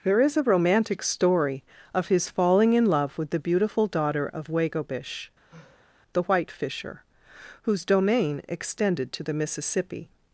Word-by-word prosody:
There 200 +4 +4
is 290 +3 +3
a 305 - +3
romantic 200 -1 +2
story 150 -8 +1 0.3
of 185 -1 -1
his 185 -3 +2
falling 190 +5 +4
in 235 -1 +5
love 145 -5 0
with 155 -2 -4
the 170 - -1
beautiful 200 +7 +1
daughter 150 -6 -1
of 155 0 -9
Wagobish, 160 -5 -4 0.8
the 180 0 0
"White 185 -3 +1
Fisher," - - -8 0.6
whose 200 -7 -1
domain 195 - +2
extended 175 - -3
to - - -6
the 155 -1 -4
Mississippi. 155 +4 -4
180 Hz, 145 wpm, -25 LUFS, 155-200 Hz, 0.8 s, in